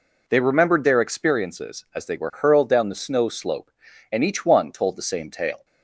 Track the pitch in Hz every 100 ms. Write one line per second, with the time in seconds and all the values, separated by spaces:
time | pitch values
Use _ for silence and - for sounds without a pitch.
0 | _ _ _ 123 127 139 170 170 139 123
1 | 110 - 165 131 90 - 58 - _ 82
2 | - 80 80 - 147 147 123 123 107 92
3 | - 131 113 - 90 73 - _ - -
4 | _ 110 170 - 170 131 76 - 98 -
5 | - 90 76 - 82 - _ _